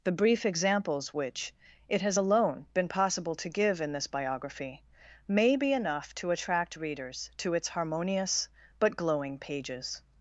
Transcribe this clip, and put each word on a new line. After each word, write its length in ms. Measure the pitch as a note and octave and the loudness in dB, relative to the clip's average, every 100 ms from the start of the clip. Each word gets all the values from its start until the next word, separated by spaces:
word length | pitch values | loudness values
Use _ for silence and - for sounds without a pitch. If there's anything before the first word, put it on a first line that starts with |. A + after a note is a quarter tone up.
The 80 | F#3+ | 0
brief 360 | E3+ G#3+ A#3 A3 | 4 4 4 2
examples 640 | E3 G3 G3+ G3 C#3+ C3+ | 0 2 2 0 -2 -2
which 400 | D3+ C3 - - _ - - - | -4 -4 -6 -10 _ -20 -20 -4
it 140 | G3+ | 0
has 160 | G3+ | 2
alone 520 | G3 F#3+ G#3+ G3+ C3+ C#3+ | 2 4 4 4 0 -2
been 140 | F#3 F3+ | -2 0
possible 480 | F#3+ F#3+ F#3 E3+ | 2 2 0 -4
to 140 | D#3 F3+ | -6 -4
give 320 | G3 G#3 F3 | 0 2 2
in 100 | D3+ | -2
this 160 | C#3+ - | -4 -4
biography, 760 | C#3 C3 C3 C#3 - C3+ C3 _ - - - - | -2 -2 -2 -6 -8 -10 -10 _ -20 -20 -18 0
may 300 | G3+ A3+ C4+ | 4 6 4
be 160 | C#4 | 2
enough 420 | C4+ F#3 D3 - | 2 0 -2 -6
to 160 | - F3 | -6 -2
attract 460 | F3 - F3 E3+ D#3+ | -2 2 0 0 -4
readers 560 | D#3 C#3+ B2+ - - - | -6 -6 -8 -10 -12 -6
to 160 | F#3 | -2
its 160 | E3+ - | 0 -2
harmonious 800 | F3 E3 D#3+ F3+ F#3+ F#3+ - - _ - _ | -4 -2 -2 0 0 0 -2 -4 _ -20 _
but 160 | G#3+ | 2
glowing 440 | - E3 D3+ C#3 C#3 | 2 0 0 -2 -8
pages. 640 | - C#3+ C3+ B2+ - - _ _ | -6 -6 -6 -8 -10 -12 _ _